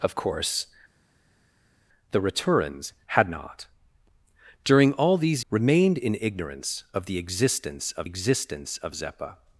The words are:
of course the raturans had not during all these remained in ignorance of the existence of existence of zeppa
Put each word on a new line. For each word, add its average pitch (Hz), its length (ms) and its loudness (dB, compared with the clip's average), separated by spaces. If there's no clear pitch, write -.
of - 140 -2
course - 520 -4
the 104 100 2
raturans 92 720 0
had 110 200 4
not 80 380 -12
during 139 300 8
all 180 240 4
these 156 320 0
remained 151 460 4
in 113 240 -2
ignorance 85 720 -6
of 90 120 -4
the 95 120 -6
existence 87 760 -2
of 82 160 -8
existence 87 760 -4
of 78 160 -10
zeppa 73 440 -10